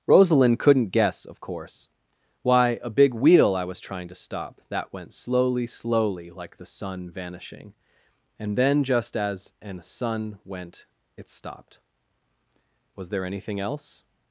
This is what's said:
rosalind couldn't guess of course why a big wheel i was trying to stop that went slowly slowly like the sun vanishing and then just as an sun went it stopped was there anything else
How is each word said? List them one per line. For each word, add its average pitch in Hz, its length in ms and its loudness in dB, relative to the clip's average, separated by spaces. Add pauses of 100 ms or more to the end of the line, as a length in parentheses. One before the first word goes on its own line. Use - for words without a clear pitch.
rosalind 143 520 6
couldn't 135 300 6
guess 104 360 0
of 92 140 -18
course - 500 -12 (520)
why 123 400 4
a 120 80 -8
big 131 240 6
wheel 123 420 6
i 92 100 -4
was 90 140 -10
trying 90 280 -8
to - 80 -14
stop - 540 -10
that 95 220 -6
went 92 220 -12
slowly 123 540 0
slowly 107 640 -2
like 87 260 -14
the 90 80 -16
sun 92 440 -8
vanishing 90 640 -12 (680)
and 104 180 -4
then 139 260 2
just 120 320 -2
as 104 460 -6
an 95 220 -12
sun 110 600 -6
went 90 440 -12 (300)
it - 120 -18
stopped - 500 -16 (1160)
was 92 140 -10
there 95 160 -2
anything 101 340 -6
else 113 440 -8 (280)